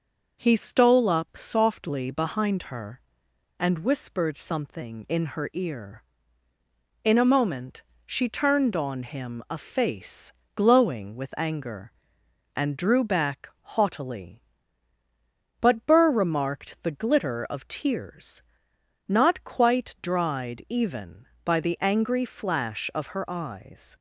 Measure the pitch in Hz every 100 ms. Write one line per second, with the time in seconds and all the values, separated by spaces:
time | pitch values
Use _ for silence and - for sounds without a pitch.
0 | _ _ _ _ 240 226 - - 240 247
1 | 226 160 165 - - 220 220 - 170 139
2 | 127 135 160 - 208 190 - 123 104 123
3 | _ _ _ _ _ _ 175 165 185 285
4 | - 185 160 147 - 160 147 170 117 113
5 | 104 165 160 156 147 170 180 135 101 107
6 | _ _ _ _ _ _ _ _ _ _
7 | 220 226 247 269 220 131 127 - _ _
8 | - - 247 - 285 285 262 180 139 131
9 | 123 139 127 117 - 160 - - 220 104
10 | - - - _ _ - 208 254 214 117
11 | 98 113 135 - 160 156 127 104 101 _
12 | _ _ _ _ _ - 143 139 185 254
13 | 226 180 143 139 - _ - - 202 -
14 | 127 113 87 107 _ _ _ _ _ _
15 | _ _ _ _ _ _ 240 233 - 320
16 | 330 233 180 156 139 139 - - 170 143
17 | 226 294 147 117 - 135 - - 285 208
18 | 98 - - - _ _ _ _ _ _
19 | - 208 294 359 - - 233 247 - -
20 | 175 180 170 135 123 120 - 240 220 127
21 | 90 90 123 _ - 165 156 - 196 214
22 | 220 254 254 - 196 156 117 107 - -
23 | - 190 - 175 151 98 - - - -